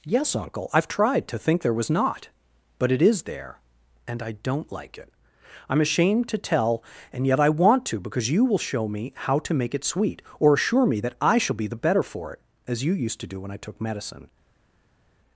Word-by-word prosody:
"Yes, 245 - +1
Uncle. - - -6
I've - - +4
tried 230 +6 +1
to - - -6
think 165 +2 +1
there 120 - +1
was 115 0 -2
not, - - 0 0.5
but 125 0 +1
it 130 - +2
is 205 -5 +5
there, 70 -2 -11 0.5
and 120 0 -6
I 115 - -6
don't 130 +8 -5
like - - -12
it. - - -19 0.6
I'm 150 +4 +3
ashamed 185 +10 +3
to 215 - -2
tell, 115 - 0 0.3
and 130 +1 -2
yet 130 +1 +3
I 150 0 +6
want 195 +11 +5
to, 110 - -2
because 115 +5 -3
you 185 - +3
will 235 -6 +3
show 115 -10 -3
me 105 +4 -7
how 135 +1 0
to 165 - -4
make 125 -3 -1
it 140 0 -5
sweet 200 +6 -1 0.2
or 150 -1 +7
assure 250 - +3
me 105 -5 0
that 120 +3 -5
I 240 - +5
shall 230 - 0
be 110 0 -3
the 120 - -7
better 110 - +2
for - - -10
it, - - -17 0.3
as 125 +1 -3
you 165 - +1
used 120 -13 -3
to - - -8
do 95 +1 -10
when 100 +1 -10
I 100 - -9
took 105 +1 -14
medicine." 110 -2 -7
135 Hz, 225 wpm, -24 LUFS, 115-180 Hz, 0.6 s, or